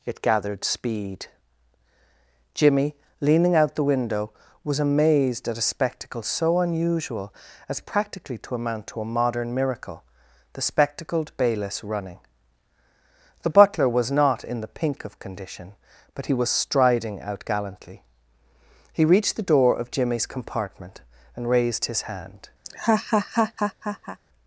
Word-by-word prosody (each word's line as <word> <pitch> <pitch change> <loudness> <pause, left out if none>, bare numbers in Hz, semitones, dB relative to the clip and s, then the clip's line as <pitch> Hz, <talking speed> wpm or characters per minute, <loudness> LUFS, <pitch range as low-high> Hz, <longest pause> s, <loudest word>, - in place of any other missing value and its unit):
It - - -8
gathered 105 -2 0
speed. 105 -6 -3 1.3
Jimmy, 145 0 +4 0.2
leaning 165 +4 +4
out 155 -2 +4
the 145 -2 +1
window, 110 -5 -1 0.3
was 145 -1 -2
amazed 145 -4 +2
at 115 -1 -3
a 115 - +1
spectacle 125 -2 -3
so 165 +9 +1
unusual 165 - -2 0.4
as - - -3
practically 200 - -4
to 125 - -7
amount 115 -3 -5
to 110 - -7
a - - -5
modern 120 +1 -1
miracle 130 -1 -3 0.5
the - - -10
spectacled 155 +2 0
Bayliss 105 -6 -1
running. 105 -4 -7 1.2
The - - +1
butler 200 -5 +7
was 125 +1 0
not 140 -1 +3
in 125 - -6
the 110 - -7
pink 145 +4 -4
of 105 - -12
condition, 95 0 -12 0.4
but - - -8
he - - +1
was 125 -2 0
striding 120 -8 +2
out 100 0 -8
gallantly. 100 - -6 0.9
He 160 - +2
reached 185 +6 +4
the 220 - -3
door 140 -8 +5
of 120 0 -6
Jimmy's 120 -3 0
compartment, 105 -7 -8 0.3
and 120 -1 -5
raised 120 -2 +2
his 115 -2 -1
hand. 95 -1 -11
125 Hz, 130 wpm, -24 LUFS, 110-145 Hz, 1.3 s, butler